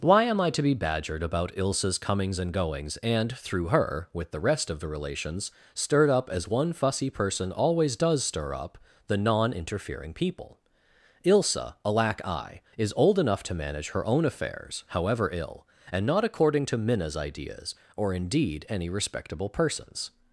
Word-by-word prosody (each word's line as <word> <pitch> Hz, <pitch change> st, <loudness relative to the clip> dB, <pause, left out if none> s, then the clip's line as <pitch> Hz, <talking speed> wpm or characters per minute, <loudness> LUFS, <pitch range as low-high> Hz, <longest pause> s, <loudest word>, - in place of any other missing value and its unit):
Why 195 Hz, +7 st, +9 dB
am 225 Hz, -4 st, +2 dB
I 175 Hz, -, +4 dB
to 155 Hz, -, 0 dB
be 140 Hz, 0 st, +5 dB
badgered 80 Hz, -, -2 dB
about 85 Hz, +1 st, -2 dB
Ilsa's 95 Hz, -1 st, +1 dB
comings 95 Hz, -2 st, -1 dB
and 90 Hz, -1 st, -3 dB
goings 80 Hz, -6 st, -3 dB
and, 115 Hz, +2 st, 0 dB
through 90 Hz, -8 st, -3 dB
her, 80 Hz, +2 st, +1 dB
with 85 Hz, 0 st, -7 dB
the -, -, -6 dB
rest 155 Hz, -, +2 dB
of 80 Hz, -, -6 dB
the 80 Hz, -, -7 dB
relations, 75 Hz, +5 st, -5 dB, 0.2 s
stirred 150 Hz, 0 st, +5 dB
up 130 Hz, -1 st, +3 dB
as 90 Hz, -1 st, -4 dB
one 140 Hz, +11 st, +1 dB
fussy 135 Hz, -3 st, 0 dB
person 95 Hz, -4 st, -1 dB
always 155 Hz, -, +3 dB
does 160 Hz, -2 st, +3 dB
stir 70 Hz, -8 st, -2 dB
up -, -, -10 dB, 0.3 s
the 105 Hz, -, 0 dB
non 110 Hz, +3 st, +3 dB
interfering 80 Hz, -1 st, -7 dB
people? 180 Hz, +1 st, -4 dB, 0.6 s
Ilsa, 190 Hz, -1 st, +4 dB
alack 110 Hz, 0 st, +2 dB
I, -, -, -6 dB, 0.2 s
is 110 Hz, -2 st, 0 dB
old 205 Hz, -1 st, +6 dB
enough 100 Hz, -, +2 dB
to -, -, -4 dB
manage 75 Hz, -2 st, -5 dB
her -, -, -3 dB
own -, -, +4 dB
affairs, -, -, -4 dB
however -, -, 0 dB
ill, -, -, -7 dB, 0.2 s
and 95 Hz, +4 st, -1 dB
not 210 Hz, -, +4 dB
according 150 Hz, -10 st, +3 dB
to 125 Hz, -, -1 dB
Minna's 110 Hz, -10 st, 0 dB
ideas, 75 Hz, -1 st, -7 dB, 0.2 s
or 100 Hz, -2 st, 0 dB
indeed 90 Hz, -4 st, -1 dB
any 90 Hz, -6 st, -3 dB
respectable 100 Hz, +2 st, -4 dB
person's. -, -, -2 dB
100 Hz, 170 wpm, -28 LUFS, 85-135 Hz, 0.6 s, Why